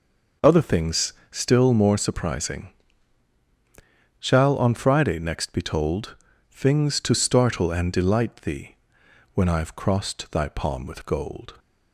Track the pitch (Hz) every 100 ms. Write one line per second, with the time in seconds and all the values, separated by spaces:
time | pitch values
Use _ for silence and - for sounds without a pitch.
0 | _ _ _ _ 139 170 - 92 80 -
1 | - - _ - - 123 127 113 101 104
2 | - - 85 65 - 69 92 _ _ _
3 | _ _ _ _ _ _ _ - _ _
4 | _ _ - 131 139 139 123 113 135 143
5 | 131 80 82 80 - - - 80 76 92
6 | - - _ _ _ - 135 147 147 -
7 | - 120 - 127 123 - 85 85 87 90
8 | 92 110 113 - - 69 - _ _ _
9 | _ _ _ - 90 82 78 - - 98
10 | - - - - 73 - 78 67 67 -
11 | - 76 71 - - - _ _ _